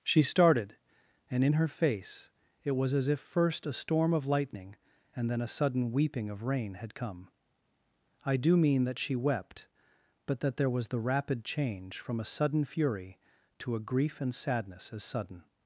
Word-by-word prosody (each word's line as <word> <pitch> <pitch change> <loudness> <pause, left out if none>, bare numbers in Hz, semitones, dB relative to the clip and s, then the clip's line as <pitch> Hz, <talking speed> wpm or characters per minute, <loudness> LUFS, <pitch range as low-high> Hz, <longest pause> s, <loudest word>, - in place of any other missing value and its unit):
She 155 - +6
started, 145 - +5 0.5
and 125 +1 +2
in 145 +2 +5
her 160 +1 +3
face 140 - -2 0.3
it 140 - -1
was 130 0 +1
as 140 -2 +2
if 145 -1 +2
first 170 +2 0
a 145 - -3
storm 160 +4 +2
of 155 -4 +1
lightning 130 -9 -2 0.4
and 120 -1 -2
then 120 0 -1
a 120 - -2
sudden 125 -3 0
weeping 130 -5 0
of 105 +2 -9
rain 120 -7 -2
had 110 +3 -11
come. 95 -7 -8 1.0
I 135 -1 +2
do 165 +7 +5
mean 140 -6 +5
that 125 -1 -3
she 135 - -1
wept, 125 -6 -2 0.6
but 140 -3 -2
that 140 -4 -1
there 135 -3 +2
was 125 -2 -2
the 125 - -2
rapid 130 0 -1
change 105 - -4
from 115 -2 -4
a - - -6
sudden 150 +5 +1
fury 110 - -2 0.4
to 120 - -4
a 110 - -3
grief 135 +7 -1
and 125 -3 -2
sadness 110 -10 -3
as 105 -1 -6
sudden. 90 -5 -4
130 Hz, 185 wpm, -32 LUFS, 110-145 Hz, 1.0 s, She